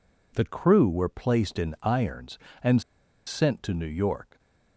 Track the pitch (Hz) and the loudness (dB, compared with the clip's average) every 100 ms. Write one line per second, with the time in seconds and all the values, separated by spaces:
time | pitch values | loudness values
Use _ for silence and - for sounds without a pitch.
0 | _ _ _ - 113 - 170 208 113 85 | _ _ _ -6 -6 0 4 6 4 2
1 | 90 - 123 120 98 - 82 78 107 127 | -2 -2 0 0 0 -4 -6 -4 -2 0
2 | 101 64 123 - - - 123 123 - _ | -2 -6 -16 -20 -20 -4 2 2 0 _
3 | _ _ - - 151 113 - 85 80 78 | _ _ -16 -2 -2 0 -6 -4 -4 -2
4 | 101 - - _ _ _ _ | -2 -4 -10 _ _ _ _